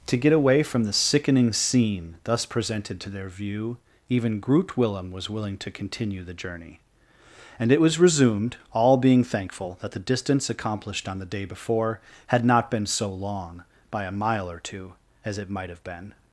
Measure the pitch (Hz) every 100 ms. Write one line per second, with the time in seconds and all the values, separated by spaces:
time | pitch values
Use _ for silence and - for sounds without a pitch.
0 | - 127 147 156 135 139 151 123 107 -
1 | - 147 - 135 120 104 - 127 110 98
2 | 82 82 - 117 - 120 107 107 101 87
3 | - 98 95 92 101 104 113 123 _ _
4 | _ 123 117 107 98 147 185 - 117 98
5 | 90 92 92 107 104 95 - - 101 -
6 | 110 95 90 85 92 87 82 - _ _
7 | _ _ _ - - - 117 151 160 160
8 | 180 151 127 104 117 - _ 113 120 131
9 | 131 127 120 107 92 - 92 90 104 101
10 | 92 131 - 139 - 110 110 104 - 95
11 | 104 95 90 104 98 98 - 113 110 110
12 | _ - - 120 120 120 113 117 101 -
13 | 104 95 98 101 85 87 - _ _ 107
14 | 95 101 107 110 90 85 - 101 92 -
15 | _ _ 110 104 95 98 92 85 - 87
16 | 101 - _